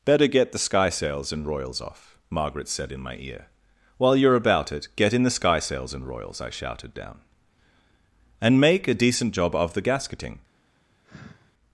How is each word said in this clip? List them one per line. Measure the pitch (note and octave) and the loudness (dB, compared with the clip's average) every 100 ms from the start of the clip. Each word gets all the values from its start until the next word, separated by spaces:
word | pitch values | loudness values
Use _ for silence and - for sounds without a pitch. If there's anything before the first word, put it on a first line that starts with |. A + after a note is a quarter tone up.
"Better | - C#3+ C#3+ | 4 4 6
get | C3 A#2+ | 4 2
the | - | -2
skysails | - G2 F#2+ - D2+ C#2+ C#2 | 0 2 2 0 -4 -4 -6
and | D2+ | -6
royals | D2 D2 B1+ B1 | -4 -6 -6 -10
off," | A#1+ - _ _ _ | -12 -16 _ _ _
Margaret | E2+ D2 C#2+ - | -4 -4 -6 -8
said | - C2+ | -8 -8
in | C2 | -10
my | C2 B1+ | -12 -12
ear. | C2 G#1+ - _ _ _ _ _ | -12 -14 -18 _ _ _ _ _
"While | B2+ | 4
you're | C3+ C3+ | 6 6
about | B2 A2+ F2+ D2 | 6 4 2 0
it, | D2 - | -8 -10
get | - G#2 | 0 2
in | A#2+ | 4
the | B2+ | 2
skysails | - F#2 D#2+ - C2+ B1+ | 2 2 0 -2 -6 -8
and | C#2 C2 | -10 -10
royals!" | A#1+ G1+ - | -10 -12 -12
I | A#1+ | -12
shouted | - C2 A#1+ A#1+ | -8 -10 -10 -14
down. | A1+ G1+ - _ _ _ _ _ _ _ _ _ _ _ _ | -14 -16 -18 _ _ _ _ _ _ _ _ _ _ _ _
"And | A2+ C3 | 2 6
make | D3 F#3 D#3+ | 6 4 0
a | |
decent | A#2 A#2+ A#2+ A#2 | 2 2 2 -2
job | F#2+ F2 | 0 0
of | D#2+ E2+ | 0 -2
the | G#2 | -2
gasketing!" | G#2+ C3+ - - A#1+ A1 _ _ _ _ _ _ _ - - - _ _ _ | -2 -4 -6 -12 -12 -14 _ _ _ _ _ _ _ -20 -20 -20 _ _ _